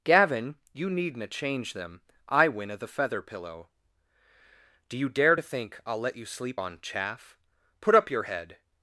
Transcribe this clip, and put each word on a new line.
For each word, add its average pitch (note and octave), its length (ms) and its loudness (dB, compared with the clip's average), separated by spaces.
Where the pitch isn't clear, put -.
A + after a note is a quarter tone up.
Gavin, D3 520 4
you E3+ 160 -6
needna E3+ 380 -6
change C3+ 460 -6
them. F2+ 280 -12
I D3+ 200 6
winna G#2 300 -4
the A2+ 100 -10
feather A2+ 340 -4
pillow." F2 480 -12
"Do A#2+ 80 -8
you C3+ 120 -2
dare D3 260 6
to E3 80 2
think A#2+ 440 -8
I'll A2 140 -6
let A#2+ 160 -4
you A#2 100 -14
sleep B2 360 -8
on F2+ 220 -8
chaff? - 560 -8
Put G#3+ 140 6
up G#3+ 160 6
your A2+ 140 -2
head. E2+ 360 -8